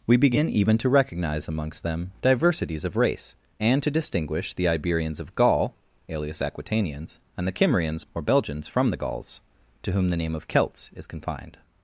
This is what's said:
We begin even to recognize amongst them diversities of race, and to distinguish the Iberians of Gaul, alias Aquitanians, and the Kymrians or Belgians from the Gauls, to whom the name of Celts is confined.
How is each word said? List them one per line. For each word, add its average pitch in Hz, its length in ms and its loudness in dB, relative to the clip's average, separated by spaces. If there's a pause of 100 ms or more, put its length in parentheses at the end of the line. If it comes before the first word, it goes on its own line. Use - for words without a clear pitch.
We 120 100 8
begin 139 320 4
even 104 300 4
to 127 100 0
recognize 85 580 2
amongst 78 360 -4
them 85 280 -2 (100)
diversities 123 640 0
of 92 120 -2
race, 113 380 -2 (240)
and 123 240 2
to 147 80 0
distinguish 90 640 -2
the 87 140 0
Iberians 82 520 0
of 90 160 -10
Gaul, 110 400 2 (340)
alias 78 320 -4
Aquitanians, 76 800 -4 (180)
and 90 100 -2
the 95 40 0
Kymrians 87 640 0
or - 80 -4
Belgians 78 460 0
from 127 240 0
the 85 60 0
Gauls, 60 460 -6 (400)
to 92 100 -4
whom 92 160 2
the 87 80 0
name 82 180 -2
of 78 140 -6
Celts - 480 -2
is 95 100 -8
confined. 76 520 -10 (260)